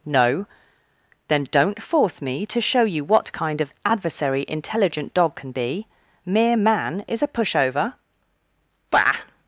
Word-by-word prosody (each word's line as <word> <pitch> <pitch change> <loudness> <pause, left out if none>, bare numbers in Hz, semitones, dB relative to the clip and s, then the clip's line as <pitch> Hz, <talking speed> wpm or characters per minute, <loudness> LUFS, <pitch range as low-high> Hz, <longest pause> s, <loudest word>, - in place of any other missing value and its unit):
"No" 135 +6 +2 0.8
"Then 145 -3 +1
don't 195 +10 +2
force 280 - +1
me 135 +8 -4
to 225 +3 -1
show 240 +2 +3
you 170 -10 -1
what 220 +8 +3
kind 155 -1 -3
of 145 -2 -4
adversary 150 -10 0
intelligent 155 -1 -2
dog 170 -4 +2
can 135 - -11
be. 130 - -4 0.4
Mere 225 +5 +3
man 205 -3 +1
is 230 - -3
a 295 - +2
pushover!" 210 - 0 1.0
"Bah!" - - +5
170 Hz, 140 wpm, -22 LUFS, 145-220 Hz, 1.0 s, Bah